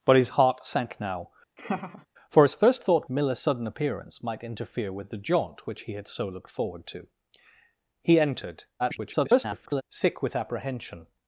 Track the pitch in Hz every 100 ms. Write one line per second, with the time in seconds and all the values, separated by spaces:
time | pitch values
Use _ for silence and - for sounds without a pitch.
0 | - 131 123 - 131 - - 143 120 -
1 | 101 90 87 _ _ - - 190 180 -
2 | _ _ _ 156 143 - 220 254 - 170
3 | - 131 143 123 - 127 113 - 147 107
4 | 87 - 117 110 117 113 113 - 104 95
5 | 101 104 101 170 90 - - 107 - 101
6 | 98 - 101 92 - - 107 87 - -
7 | - _ _ - _ _ _ _ _ _
8 | - 165 151 127 92 85 - _ 123 -
9 | 104 - 139 254 110 - - 139 - -
10 | 180 - - 127 110 117 131 127 - 92
11 | 82 _